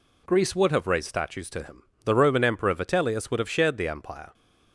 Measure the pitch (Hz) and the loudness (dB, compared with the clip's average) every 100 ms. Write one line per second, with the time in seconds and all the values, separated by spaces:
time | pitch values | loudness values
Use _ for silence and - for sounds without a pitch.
0 | _ _ - 185 190 180 190 147 95 85 | _ _ 0 2 2 2 2 2 0 -2
1 | - - 78 - 90 87 71 - _ _ | 0 -6 -6 -8 -10 -10 -12 -18 _ _
2 | - 110 143 127 120 107 104 85 90 180 | 0 4 4 4 2 2 0 0 0 0
3 | 135 110 - 117 110 - 160 123 82 76 | 0 -2 -4 -4 -2 0 0 0 -4 -6
4 | - 69 - _ _ _ _ | -10 -16 -16 _ _ _ _